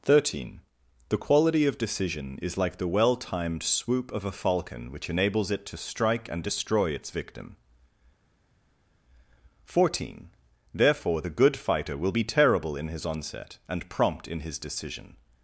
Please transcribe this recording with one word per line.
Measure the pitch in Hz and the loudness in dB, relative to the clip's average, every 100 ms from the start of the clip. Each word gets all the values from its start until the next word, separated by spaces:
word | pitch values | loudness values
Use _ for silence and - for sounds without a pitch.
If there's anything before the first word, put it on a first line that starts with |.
Thirteen, | - 147 143 73 58 50 _ _ _ _ _ | 6 4 4 -6 -8 -14 _ _ _ _ _
The | 107 | -4
quality | - 147 160 156 147 | 4 4 6 4 2
of | - | 0
decision | 110 - 92 78 67 67 | -4 -2 -2 -2 -8 -6
is | 87 92 | -4 -2
like | 92 - | -2 -2
the | 90 | 0
well | 95 117 | 4 4
timed | 123 - 90 85 82 | 2 -4 -4 -2 -2
swoop | - - - 127 123 | -2 -2 0 -2 -2
of | 107 | -6
a | 98 | -6
falcon | - 98 90 - 60 60 | -2 0 0 -2 -12 -12
which | 73 - | -10 -2
enables | 85 101 107 95 | 2 2 2 0
it | 98 - | -4 -4
to | 90 | -12
strike | - - 110 117 - | -12 -2 0 0 -4
and | 85 | -6
destroy | 90 - - 107 87 | -4 -6 0 0 2
its | 69 - | -2 -6
victim. | 85 - - 50 - _ _ _ _ _ _ _ _ _ _ _ _ _ _ _ - _ _ - _ | -8 -8 -14 -16 -18 _ _ _ _ _ _ _ _ _ _ _ _ _ _ _ -20 _ _ -20 _
Fourteen, | - 170 180 - 55 - 82 _ _ _ _ | -2 4 4 2 -8 -12 -20 _ _ _ _
Therefore | 90 127 147 92 82 | 4 4 4 0 0
the | 85 | -2
good | 80 135 - | 4 4 4
fighter | - 80 78 71 | 0 0 -2 -2
will | 90 | 0
be | 98 | 0
terrible | 110 - 147 95 80 71 | 0 4 6 4 0 -4
in | 78 | -4
his | 80 82 | -4 -4
onset, | 78 76 53 - - - | -4 -6 -12 -14 -18 -6
and | 87 - | -6 -6
prompt | - 113 82 - | 2 2 0 -8
in | 82 | -6
his | 78 73 | -6 -8
decision. | 76 - 76 57 50 - _ _ | -8 -8 -8 -10 -14 -20 _ _